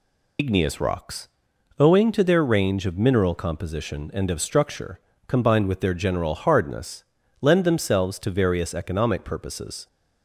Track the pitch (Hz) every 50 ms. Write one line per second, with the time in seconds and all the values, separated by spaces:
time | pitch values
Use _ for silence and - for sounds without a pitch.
0 | _ _ _ _ _ _ _ - 147 135 104 92 78 71 - - - 57 50 -
1 | _ - - - - _ _ _ _ _ _ _ _ _ _ - 143 156 180 196
2 | 220 233 202 - 190 175 175 170 156 127 113 101 95 95 98 98 90 95 82 92
3 | 107 135 131 113 95 87 85 - - 85 80 - 87 78 80 76 - - 76 73
4 | 73 82 - 98 98 90 87 76 - - - 143 147 - - - - - 95 _
5 | _ _ _ _ _ - - 127 110 117 110 110 104 95 92 - - 95 90 85
6 | 101 95 90 87 85 78 78 - - 170 156 123 82 71 58 57 - - - -
7 | _ _ _ _ _ _ _ _ - 151 170 190 180 175 170 156 - - 110 95
8 | 92 92 98 - - 107 90 98 95 92 90 87 85 - - 85 - - 90 95
9 | 113 117 95 82 - - - 78 - 69 - - - - - - - _ _ _
10 | _ _ _ _